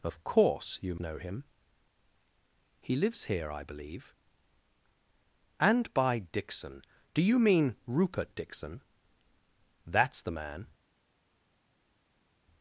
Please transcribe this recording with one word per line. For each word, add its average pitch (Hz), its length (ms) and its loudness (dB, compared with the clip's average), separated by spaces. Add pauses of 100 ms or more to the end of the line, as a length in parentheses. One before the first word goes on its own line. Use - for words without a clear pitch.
Of - 200 -6
course - 580 2
you 90 180 -4
know 80 180 -6
him? 92 260 -8 (1400)
He 127 140 -2
lives 208 300 -2
here, 80 260 -2
I 73 120 -8
believe." 73 500 -12 (1500)
"And 226 340 2
by 127 260 2 (140)
Dixon 69 480 -6 (320)
do 160 80 2
you 233 180 4
mean 170 360 6 (100)
Rupert 123 500 0
Dixon?" - 460 -8 (1040)
"That's 104 360 2
the 87 100 -6
man. 76 360 -8 (1900)